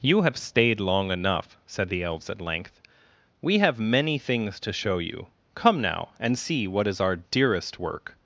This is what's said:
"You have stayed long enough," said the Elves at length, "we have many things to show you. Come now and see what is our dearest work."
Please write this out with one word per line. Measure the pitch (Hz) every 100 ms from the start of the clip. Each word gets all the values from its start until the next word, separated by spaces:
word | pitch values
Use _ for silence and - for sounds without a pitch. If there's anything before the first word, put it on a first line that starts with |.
"You | 135 208
have | 165
stayed | - - 120 117 107
long | 95 95 95
enough," | 90 95 90 - - -
said | - 95
the | 90
Elves | 87 80 -
at | -
length, | 85 82 85 _ - _ _ _ _ _
"we | 151 208
have | 196 117
many | 110 123 156 147
things | - 120 104 -
to | -
show | 95 104 90
you. | 85 - - _ _
Come | - 233 180
now | 101 82 82 _
and | 117 123
see | - 156 98
what | 98 104
is | 92
our | 95 87
dearest | - 123 131 92 - -
work." | 87 78 - -